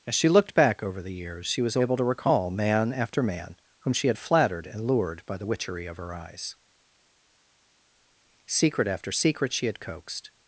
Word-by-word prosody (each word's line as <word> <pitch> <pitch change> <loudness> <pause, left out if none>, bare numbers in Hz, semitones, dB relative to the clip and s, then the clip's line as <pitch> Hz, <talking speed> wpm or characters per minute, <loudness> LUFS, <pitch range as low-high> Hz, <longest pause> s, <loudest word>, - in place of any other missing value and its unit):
As 120 - 0
she 160 - +5
looked 200 +3 +5
back 125 -7 +5
over 95 -2 -6
the 95 +1 -10
years 85 -1 -10
she 125 - 0
was 120 0 0
able 125 0 +3
to 125 - 0
recall 120 -7 +2
man 105 +4 +1
after 130 +2 -2
man 90 -7 -4 0.2
whom 130 - -1
she 135 - +1
had 120 -3 +2
flattered 110 - +2
and 110 0 -9
lured 100 -10 0
by 100 - -6
the 100 - -10
witchery 90 -5 -5
of 85 -1 -11
her 85 -1 -10
eyes. 85 -1 -9 1.9
Secret - - +2
after - - -4
secret - - +1
she - - 0
had - - -4
coaxed - - -10
105 Hz, 190 wpm, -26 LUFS, 90-125 Hz, 1.9 s, she